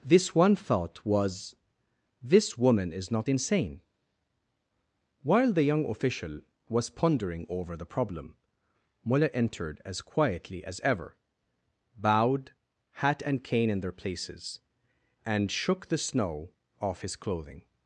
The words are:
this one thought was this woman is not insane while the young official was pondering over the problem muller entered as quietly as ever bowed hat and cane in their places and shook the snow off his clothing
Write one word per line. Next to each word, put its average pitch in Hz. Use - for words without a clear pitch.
this 127
one 190
thought 92
was 101
this 170
woman 113
is 92
not 110
insane 135
while 220
the 160
young 151
official 90
was 117
pondering 104
over 87
the 82
problem 90
muller 139
entered 90
as 95
quietly 92
as 92
ever 104
bowed 113
hat 147
and 139
cane 117
in 98
their 90
places -
and 104
shook -
the 160
snow 85
off 98
his -
clothing 82